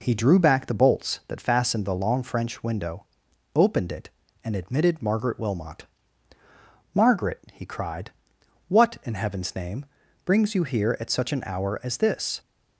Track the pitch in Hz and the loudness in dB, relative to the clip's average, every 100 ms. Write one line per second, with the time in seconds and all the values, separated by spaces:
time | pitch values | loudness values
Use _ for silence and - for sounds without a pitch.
0 | - 107 117 185 165 135 - 104 131 104 | 0 2 6 6 6 2 0 4 4 4
1 | - - - - - 120 120 107 98 92 | -4 -10 -8 -6 0 0 2 -2 -2 -2
2 | 98 127 123 117 117 - 113 110 85 82 | 0 -2 -2 -4 -4 -4 -4 -4 -4 -8
3 | _ _ _ _ _ 147 208 127 90 - | _ _ _ _ _ 2 4 2 -4 -8
4 | - _ _ _ 120 101 90 127 175 165 | -12 _ _ _ -4 -4 -2 2 2 2
5 | 107 107 127 - 110 92 80 78 - _ | -2 0 -2 -2 -4 -4 -8 -14 -20 _
6 | _ _ _ _ _ - - _ _ 190 | _ _ _ _ _ -20 -20 _ _ 2
7 | 233 202 95 - - - - - 87 82 | 4 4 -2 -4 -14 -16 -12 -8 -6 -8
8 | - _ _ _ _ _ _ 196 233 - | -12 _ _ _ _ _ _ 4 4 0
9 | - 101 107 95 92 - 87 107 143 _ | -8 -4 -4 -4 -6 -6 -6 -8 -10 _
10 | _ _ - 208 214 196 156 120 104 117 | _ _ 0 2 2 0 0 0 0 -2
11 | 117 - 123 139 - 92 98 107 123 - | -4 -4 -2 -4 -4 -4 -2 -4 -6 -2
12 | 220 - - - _ _ _ | -2 -2 -8 -10 _ _ _